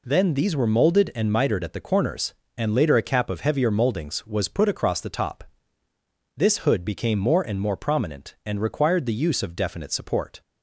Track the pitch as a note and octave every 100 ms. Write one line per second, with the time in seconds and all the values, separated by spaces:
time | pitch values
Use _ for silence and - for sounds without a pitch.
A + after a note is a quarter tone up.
0 | B2 D3+ G3 C3+ G3 D3+ A2+ A2 D#3 F3+
1 | F#3 A#2 G#2+ A2 C3+ G2 E2+ F2+ - G3
2 | B2 B1 - _ _ - A2+ A2 D3+ B2
3 | - C3 A#2+ F2+ C#3+ C#3 A#2+ G#2+ B2 G2
4 | D2 - - G#2+ G2 - G#3+ - G2+ F2
5 | G2+ - F#2 - - _ _ _ _ _
6 | _ _ _ - G3 - - G2+ F2+ G2
7 | A#2 G#2 G2+ E3+ D#3+ G2 G#2 F#2+ - D3+
8 | F2+ C#2+ - _ G#2+ G#2 G#2+ - D3+ F3+
9 | A#2+ A2 E3 - F#2 F2 F2+ E2+ D2 -
10 | - A2 - - _ _